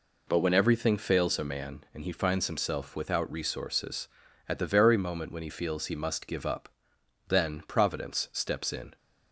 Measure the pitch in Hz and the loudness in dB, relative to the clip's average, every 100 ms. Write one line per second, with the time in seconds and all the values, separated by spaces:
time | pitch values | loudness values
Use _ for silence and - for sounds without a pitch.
0 | _ _ _ 85 90 90 104 117 117 104 | _ _ _ 2 4 4 6 4 2 0
1 | - 90 87 - 73 71 69 69 - 82 | 4 4 4 0 -4 -4 -6 -10 -14 -8
2 | 78 - 92 95 - 80 - 73 69 - | -6 -2 0 0 -2 -4 -4 -4 -4 -8
3 | - 87 82 80 - - - - - - | -2 -2 -2 -4 -6 -6 -4 -6 -6 -10
4 | - _ _ _ - 87 87 101 117 110 | -12 _ _ _ -6 -4 2 6 6 6
5 | 90 85 78 82 80 - 82 78 - 76 | 0 -4 -6 -6 -8 -6 -4 -4 -4 -4
6 | 78 - - 90 76 - - _ _ _ | -2 -4 -6 -4 -4 -4 -8 _ _ _
7 | _ _ _ 95 82 76 - - 101 73 | _ _ _ 2 2 -6 -2 2 2 2
8 | 65 - - - - 69 - 71 58 - | -6 -6 -6 -6 -4 -4 -4 -6 -10 -18
9 | _ _ _ | _ _ _